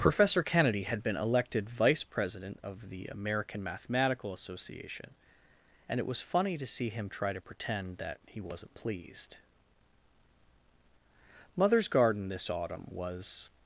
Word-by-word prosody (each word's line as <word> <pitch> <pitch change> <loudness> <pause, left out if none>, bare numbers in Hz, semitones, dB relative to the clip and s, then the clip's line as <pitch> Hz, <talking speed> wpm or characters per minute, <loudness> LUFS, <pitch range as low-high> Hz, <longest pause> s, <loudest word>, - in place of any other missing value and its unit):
Professor 200 -3 +7
Kennedy 135 - +4
had 105 +3 -3
been 110 - 0
elected 115 0 +1
vice 130 +5 +5
president 95 +1 -5
of 100 +1 -11
the 95 0 -10
American 105 0 -3
Mathematical 125 +3 0
Association, 90 0 -6 0.8
and - - -1
it - - -1
was 130 -2 +2
funny 180 +1 +1
to 140 -4 -6
see 120 -1 +1
him 110 -3 -6
try 100 +1 -2
to 95 - -9
pretend 95 -1 -6
that - - -7
he - - -14
wasn't 85 +1 -8
pleased. 95 -9 -6 2.2
Mother's 205 +2 +6
garden 110 -6 +4
this 95 -2 +2
autumn 85 -1 -5
was 90 0 -2
105 Hz, 135 wpm, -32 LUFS, 95-125 Hz, 2.2 s, Professor